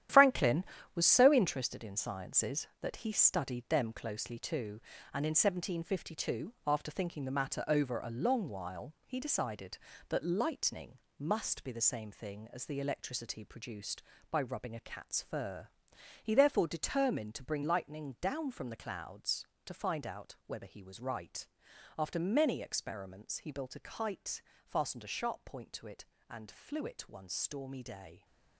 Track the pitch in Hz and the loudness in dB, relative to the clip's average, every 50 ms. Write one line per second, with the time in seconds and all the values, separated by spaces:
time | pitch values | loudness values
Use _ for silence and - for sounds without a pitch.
0 | _ - - 277 277 269 - - 156 120 123 165 - - - - - - _ 170 | _ 10 10 12 12 12 8 6 6 6 6 4 2 -2 -12 -18 -18 -6 _ 2
1 | 170 - - - 247 285 302 254 190 - - 135 123 - - - 117 104 98 - | 4 6 8 10 10 10 10 10 6 6 2 -4 -4 -4 -6 -6 -8 -6 -6 -4
2 | - 120 101 95 92 98 - - 110 107 139 - - - _ _ - 151 - - | -4 -4 -4 -4 -6 0 0 0 0 0 -4 -4 -8 -10 _ _ -6 -6 -6 -4
3 | - 214 208 - - - - 180 139 - 127 120 - _ 165 147 120 113 113 - | -6 -2 2 6 4 6 6 4 0 0 -4 -6 0 _ 2 2 2 0 -4 -6
4 | - 113 104 107 - - 120 117 - - 165 143 113 104 104 113 - - - - | -6 -6 -4 -4 -6 -6 -6 -8 -4 -2 -2 -2 -2 -4 -6 -8 -12 -16 -18 -18
5 | - - - 139 147 156 160 - - 202 180 180 - - 180 170 160 - 196 180 | -16 -8 -4 -2 0 2 4 6 4 4 4 2 -2 -2 -2 -2 0 0 -2 -2
6 | - - 160 - - - 127 110 143 220 - _ _ 147 147 147 - - - - | -2 -8 -8 -4 -2 -2 -2 -2 -4 -6 -10 _ _ 2 2 2 0 -4 -2 -2
7 | 143 - - 151 139 131 135 143 135 131 - 143 - - 156 147 143 123 123 110 | -2 -2 -2 -4 -4 -2 0 0 0 0 -2 -4 2 4 4 4 4 2 0 -2
8 | - 117 117 120 160 233 262 247 196 131 101 95 90 90 92 85 101 147 - _ | -2 -4 -4 0 2 2 2 2 0 -2 -4 -4 -4 -4 -6 -6 -8 -10 -12 _
9 | _ _ - 254 254 285 - - 139 120 107 - 98 92 - - - - - - | _ _ -6 -4 -2 -2 0 0 0 -2 -4 -6 -8 -10 -12 -14 -16 -20 -20 -20
10 | - - - 147 - 175 170 202 240 - - - - - 113 87 73 - - - | -6 -2 -2 0 2 2 2 2 2 0 0 -2 -4 -4 -4 -4 -10 -12 -16 -20
11 | _ _ _ _ 139 160 208 220 - - - - - 135 113 117 113 - - 113 | _ _ _ _ -2 0 0 0 0 -6 -6 -6 -6 -8 -4 0 0 0 0 0
12 | 110 107 - - 113 104 101 104 110 113 - 123 - - 147 139 139 139 - _ | -8 -10 -10 -8 -8 -8 -8 -8 -12 -12 -10 -10 -8 -6 -4 -2 -2 -2 -2 _
13 | - - 127 - 123 - - 120 104 _ - 120 - 127 110 104 101 - - - | -6 -8 -8 -8 -6 -8 -10 -10 -10 _ -12 -12 -10 -8 -8 -8 -8 -8 -10 -10
14 | - - - - - _ - 156 135 120 127 107 - 117 113 117 _ - - - | -12 -20 -20 -20 -10 _ -2 -2 0 0 -4 -6 -4 -6 -8 -10 _ -10 -12 -12
15 | - _ - - - - - 147 123 98 95 82 - - _ _ _ _ - - | -10 _ -6 -6 -6 -4 -4 -2 -2 -2 -4 -6 -10 -14 _ _ _ _ -20 -20
16 | - - - - _ - 220 247 277 285 - 220 170 156 - 160 - - - 277 | -20 -20 -20 -10 _ 4 6 6 6 6 6 2 2 2 0 -4 -4 -2 2 2
17 | 269 262 196 123 107 107 - - 127 - 156 147 143 156 170 180 - - 151 156 | 2 2 2 -2 -4 -6 -8 -10 -4 -4 -2 -2 0 0 0 0 0 -4 -10 -8
18 | 151 139 120 _ - 190 269 320 320 277 - - 143 120 113 - - - 98 87 | -8 -8 -8 _ -4 -2 -2 -2 -4 -4 -4 -4 -6 -6 -6 -6 -6 -8 -6 -6
19 | 82 - 98 107 - - - - - _ _ _ _ - 170 - - 190 165 151 | -8 -10 -14 -10 -6 -6 -6 -6 -8 _ _ _ _ -12 -8 -4 -2 -2 0 0
20 | 131 110 92 101 - - - _ _ - 135 110 - 95 - 107 95 95 95 101 | -4 -6 -8 -8 -10 -14 -18 _ _ -8 -6 -6 -6 -12 -14 -14 -14 -14 -12 -6
21 | 120 131 127 95 87 - - - - _ _ _ _ - - - - - - - | -4 -4 -4 -4 -6 -8 -12 -12 -12 _ _ _ _ -20 -20 -20 -20 -12 -4 -4
22 | 156 - - 170 170 190 220 294 311 269 175 120 95 - - - - - 98 104 | -4 0 0 0 2 4 4 4 4 4 2 0 -4 -4 -6 -6 -6 -6 -6 -6
23 | 98 95 92 98 110 - - - - 156 135 143 135 123 - 139 _ - - - | -8 -10 -10 -14 -10 -10 -10 -8 -8 -6 -6 -6 -6 -6 -8 -12 _ -12 -6 -4
24 | 220 214 196 _ _ - - - _ _ _ _ _ _ - 170 147 - - 123 | -2 -2 -2 _ _ -8 -8 -8 _ _ _ _ _ _ 0 0 0 0 -4 -8
25 | 107 104 - - - 240 - _ _ - - 127 110 _ - - - 110 101 - | -8 -6 -6 -2 -2 -2 -4 _ _ -12 -10 -10 -10 _ -12 -12 -10 -12 -12 -12
26 | - _ _ _ _ _ 123 113 110 104 - - - - 285 311 226 - - - | -16 _ _ _ _ _ -12 -12 -12 -12 -16 -20 -10 -6 -4 -4 -4 -4 -6 -10
27 | - - 107 98 95 90 - - - - 151 139 135 131 135 131 120 - 104 98 | -14 -12 -12 -14 -10 -8 -6 -6 -4 -4 -4 -6 -6 -6 -8 -8 -8 -8 -10 -10
28 | 95 82 85 95 _ _ _ _ _ _ _ | -12 -14 -16 -18 _ _ _ _ _ _ _